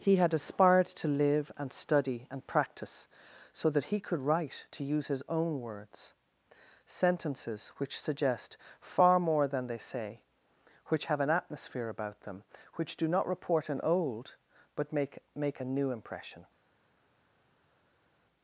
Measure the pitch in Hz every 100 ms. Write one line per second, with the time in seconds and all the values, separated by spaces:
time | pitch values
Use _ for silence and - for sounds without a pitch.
0 | 202 190 170 160 - - 185 185 180 -
1 | 156 143 147 147 143 - 139 - - 147
2 | 135 120 120 135 - 156 135 - 107 -
3 | - - - - - - 156 143 - 202
4 | - 156 131 165 147 - - - 139 151
5 | 135 135 - 160 165 147 117 104 107 -
6 | - _ _ _ _ - - - - -
7 | 180 180 156 131 - 107 - - 139 -
8 | - 139 139 120 - - - - - -
9 | 180 180 170 151 143 139 123 117 - 127
10 | 104 117 _ _ _ _ _ - - 156
11 | - 147 143 165 - 147 - 131 117 110
12 | 107 104 - 95 _ - - - 160 -
13 | 160 180 - 180 - 160 - 139 - 180
14 | 156 110 131 - _ _ _ - 147 151
15 | 139 - _ 147 147 - 127 135 139 117
16 | - 87 - 85 90 _ _ _ _ _
17 | _ _ _ _ _ _ _ _ _ _
18 | _ _ _ _